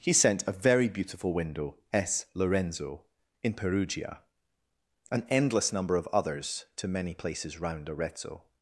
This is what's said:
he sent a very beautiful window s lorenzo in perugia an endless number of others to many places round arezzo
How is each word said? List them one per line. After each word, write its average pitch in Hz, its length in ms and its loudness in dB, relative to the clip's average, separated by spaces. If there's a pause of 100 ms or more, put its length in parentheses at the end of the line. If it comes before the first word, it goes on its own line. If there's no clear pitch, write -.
he 180 100 4
sent 104 340 6
a 101 40 0
very 123 380 4
beautiful 95 420 -4
window 80 460 -2 (140)
s 98 320 0 (100)
lorenzo 90 680 0 (400)
in 113 80 0
perugia 95 680 -4 (880)
an 120 180 0
endless 131 440 2
number 92 240 0
of 87 160 0
others 80 540 -2 (100)
to - 100 -6
many 92 300 -4
places 82 420 -8
round 80 300 -6
arezzo - 560 -8 (180)